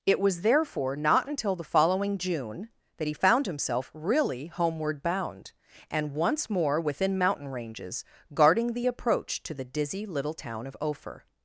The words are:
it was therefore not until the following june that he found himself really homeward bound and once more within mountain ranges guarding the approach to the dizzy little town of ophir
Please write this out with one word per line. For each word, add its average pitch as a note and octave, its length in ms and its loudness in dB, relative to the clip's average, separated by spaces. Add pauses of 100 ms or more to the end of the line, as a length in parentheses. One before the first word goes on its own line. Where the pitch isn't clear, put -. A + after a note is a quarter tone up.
it F#3+ 140 4
was F#3 220 2
therefore F#3+ 540 0
not D#3 320 2
until A3+ 280 -2
the E3+ 80 -10
following F#3 560 2
june D#3 520 -4 (280)
that D3+ 100 -2
he D3+ 60 -2
found G#3+ 340 4
himself C3+ 480 -4
really D#3+ 540 0
homeward D#3+ 560 -2
bound E3 500 -4 (380)
and D3+ 240 -2
once F#3+ 340 0
more E3 320 2
within F#3+ 380 0
mountain F3+ 300 0
ranges A2+ 540 -8 (300)
guarding F3+ 400 6
the A#3+ 140 -2
approach - 580 0
to D3+ 100 -8
the C3+ 120 -6
dizzy D3+ 400 -4
little D3+ 280 -4
town A#2 320 -8
of C3+ 140 -10
ophir - 460 -6 (200)